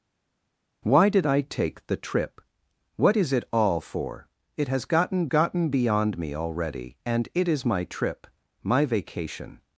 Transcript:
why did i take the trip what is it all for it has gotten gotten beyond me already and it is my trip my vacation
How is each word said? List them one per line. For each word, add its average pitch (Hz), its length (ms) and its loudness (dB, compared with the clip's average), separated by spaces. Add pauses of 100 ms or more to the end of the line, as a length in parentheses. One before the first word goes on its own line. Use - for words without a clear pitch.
(840)
why 151 240 6
did 185 180 2
i 139 140 4
take - 480 -4
the 98 80 0
trip - 460 -4 (560)
what 185 180 4
is 175 160 0
it 127 220 0
all 104 260 2
for 69 480 -8 (300)
it 147 100 -2
has 127 180 -2
gotten 175 420 0
gotten 160 440 0
beyond 107 500 2
me 73 160 -4
already 78 680 -4
and 117 300 -2
it 175 140 0
is 147 180 -2
my 95 180 0
trip - 440 -4 (340)
my 127 240 2
vacation 87 760 -6 (200)